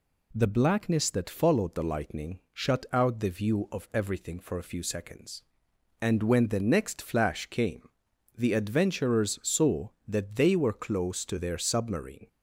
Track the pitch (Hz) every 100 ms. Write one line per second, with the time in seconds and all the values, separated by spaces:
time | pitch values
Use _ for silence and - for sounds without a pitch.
0 | _ _ _ 113 110 107 143 208 - 160
1 | - - 92 - 165 135 90 - 82 76
2 | 73 78 76 92 _ - - 127 - 127
3 | 127 113 104 90 104 107 - 98 - 110
4 | 98 95 - 87 - 90 - 90 85 87
5 | - - - - _ _ _ _ _ _
6 | 113 110 107 123 113 101 101 180 - -
7 | - 117 107 - - - 85 76 - _
8 | _ _ _ - 120 107 104 127 190 -
9 | 131 113 104 - - - 156 78 92 _
10 | - 104 101 107 160 190 131 - - 101
11 | 90 - - 90 87 85 - 117 117 85
12 | 65 69 - _